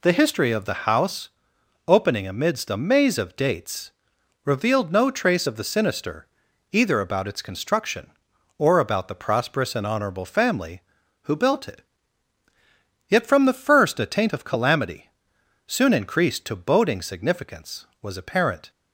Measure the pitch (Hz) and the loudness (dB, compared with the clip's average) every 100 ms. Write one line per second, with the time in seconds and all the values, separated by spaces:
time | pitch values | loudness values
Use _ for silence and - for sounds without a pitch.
0 | 175 175 302 - 131 110 101 92 - 113 | 4 4 2 2 0 0 -4 -4 0 2
1 | - - - _ _ _ _ _ - 202 | 0 -6 -14 _ _ _ _ _ 4 4
2 | 208 117 95 98 160 143 - 101 165 277 | 4 -2 -4 -2 -2 -2 -6 -4 2 2
3 | 277 - 92 - 135 85 - - - _ | 4 0 -6 -2 -2 -2 -8 -12 -14 _
4 | _ _ _ _ - 139 233 269 175 196 | _ _ _ _ -2 0 2 0 2 2
5 | 262 - 185 180 143 110 104 208 208 - | 2 0 0 0 -2 -4 -4 0 0 -2
6 | - 78 _ _ _ _ _ 202 233 120 | -10 -12 _ _ _ _ _ 0 2 0
7 | 92 98 98 - - 95 - 220 - - | 0 -4 -4 -8 -12 -12 -2 -2 -2 -12
8 | - _ _ _ _ _ 151 175 - 101 | -14 _ _ _ _ _ 4 4 2 -2
9 | - 101 - 110 - 135 127 120 104 110 | -4 -8 0 0 0 -4 -4 -4 -4 -4
10 | 101 92 90 - 247 139 82 87 _ _ | -6 -8 -4 0 0 -2 -8 -14 _ _
11 | _ _ - 151 254 269 - - _ _ | _ _ -6 0 0 0 -6 -18 _ _
12 | _ _ _ _ _ _ _ _ _ _ | _ _ _ _ _ _ _ _ _ _
13 | _ 220 226 277 269 254 - 285 196 - | _ 0 4 4 4 0 4 4 4 0
14 | 107 - 220 143 - 120 127 160 92 80 | -2 0 0 -2 -4 0 2 2 0 -8
15 | _ _ _ _ _ _ - - 262 165 | _ _ _ _ _ _ -12 2 4 2
16 | 101 - 170 - - 98 87 175 208 98 | 0 0 0 -2 -8 -8 2 2 2 -2
17 | - 92 117 180 - 87 - - - _ | -8 -4 -4 -4 -8 -16 -14 -16 -18 _
18 | 104 92 - 185 160 85 - _ _ | -12 -12 -4 -2 -2 -4 -14 _ _